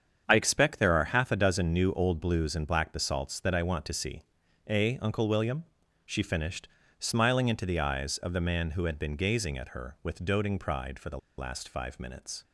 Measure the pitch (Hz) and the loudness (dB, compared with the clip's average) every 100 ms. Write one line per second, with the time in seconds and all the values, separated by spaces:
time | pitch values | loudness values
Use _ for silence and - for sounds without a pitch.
0 | _ _ - 110 - - 147 - 101 82 | _ _ 4 4 4 2 2 4 4 6
1 | 76 123 127 104 98 92 85 85 92 - | 4 0 0 4 4 4 2 4 2 2
2 | 92 82 90 85 78 82 76 82 78 80 | 0 2 0 2 0 -2 0 0 0 -4
3 | - 69 69 - 95 87 85 85 - 73 | -2 -2 -4 -4 0 0 0 -2 -4 -6
4 | 65 - _ _ _ _ - 104 107 131 | -6 -10 _ _ _ _ -2 0 0 0
5 | 107 104 110 107 113 143 - _ _ _ | -4 0 0 2 0 -4 -8 _ _ _
6 | - - - 82 78 - - _ _ _ | -6 -4 -2 -2 -2 -6 -14 _ _ _
7 | - 117 117 127 123 110 90 85 73 67 | -2 2 4 4 2 0 0 0 0 0
8 | 69 - 90 90 87 87 82 82 85 78 | -4 -4 -2 0 0 0 0 -2 -2 -2
9 | 76 76 95 117 82 67 60 64 64 - | -6 -2 0 0 -2 -6 -8 -10 -12 -8
10 | 82 - 90 101 101 95 - 71 65 67 | -8 -6 0 0 0 -2 -2 -4 -4 -10
11 | - 69 _ - 65 62 - - 62 - | -10 -12 _ -10 -8 -8 -8 -8 -8 -8
12 | 62 64 - - _ | -12 -12 -12 -14 _